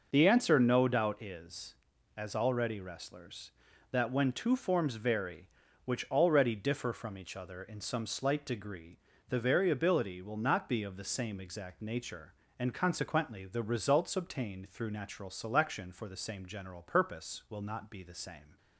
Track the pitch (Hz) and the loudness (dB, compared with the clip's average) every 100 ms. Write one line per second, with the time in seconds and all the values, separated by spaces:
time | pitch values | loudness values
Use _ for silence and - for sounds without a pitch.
0 | _ 139 170 240 - 147 120 123 127 120 | _ 6 8 6 6 6 8 6 6 2
1 | 107 - 107 87 87 - - _ _ _ | 0 -2 -8 -10 -12 -14 -16 _ _ _
2 | _ - 107 113 123 123 117 107 92 85 | _ -10 -4 0 2 2 0 -2 -8 -10
3 | - 92 87 - - _ _ - _ 127 | -14 -16 -16 -16 -16 _ _ -20 _ 0
4 | 120 131 135 - 233 254 - 180 156 113 | 2 2 2 2 2 2 4 2 2 0
5 | 120 110 92 80 92 _ _ _ - 123 | 2 2 0 -8 -18 _ _ _ -4 -4
6 | - 139 175 151 127 110 139 135 123 110 | 0 4 6 6 4 2 -2 0 -2 -4
7 | 113 95 90 - 90 90 95 107 - 120 | -8 -8 -10 -10 -10 -10 -10 -10 -4 -4
8 | 110 - 135 151 147 113 104 92 82 87 | -4 -2 0 0 -2 -6 -6 -10 -12 -20
9 | _ _ _ 127 120 156 190 143 170 170 | _ _ _ 0 2 4 4 4 4 4
10 | 101 90 95 107 120 185 - 117 101 92 | 0 -6 -8 -2 0 0 0 -2 -2 -6
11 | 98 - 117 98 92 107 92 - 107 120 | -6 -4 -4 -6 -8 -10 -10 -10 -4 -4
12 | - 85 78 _ _ - 123 - 180 - | -6 -12 -14 _ _ -4 -4 0 0 0
13 | 131 156 156 101 95 113 107 117 - 143 | 0 0 -2 -10 -6 -4 0 0 4 4
14 | - 190 175 - 110 92 98 - 113 107 | 4 -6 -4 -6 -6 -8 -12 -6 -4 -4
15 | 101 - 98 - 113 135 156 - 90 90 | -8 -10 -10 -8 0 2 2 -4 -10 -10
16 | 104 92 - 101 92 101 95 90 - 180 | -10 -8 -8 -8 -8 -10 -10 -12 2 2
17 | 180 82 - - _ 104 104 110 107 98 | 2 -4 -10 -12 _ -8 -6 -6 -8 -14
18 | 87 87 92 78 73 - _ | -12 -12 -12 -14 -18 -20 _